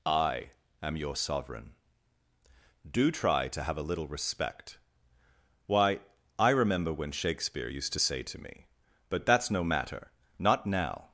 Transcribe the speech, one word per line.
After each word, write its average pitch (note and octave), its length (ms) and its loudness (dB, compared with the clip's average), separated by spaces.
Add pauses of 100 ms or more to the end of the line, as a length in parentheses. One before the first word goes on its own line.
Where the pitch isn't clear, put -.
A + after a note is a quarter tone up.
I D#2 460 0 (300)
am D#2 160 -4
your D2 200 -4
sovereign. B1+ 540 -4 (1160)
Do C3 220 4
try C#2 380 2
to C#2+ 140 -6
have D2+ 140 -2
a D#2 60 -4
little D#2+ 240 -4
respect. - 720 -6 (880)
Why, G2+ 320 6 (400)
I A#2 120 6
remember F#2+ 420 2
when D2 180 -4
Shakespeare D2 580 -4
used C2+ 260 -6
to - 80 -4
say C2 240 -2
to - 160 -12
me - 260 -16 (440)
but F2+ 160 -2
that's A#2+ 260 4
no F#2 120 2
matter, C#2+ 480 -4 (280)
not G#2 260 4
now." F2 380 -2 (100)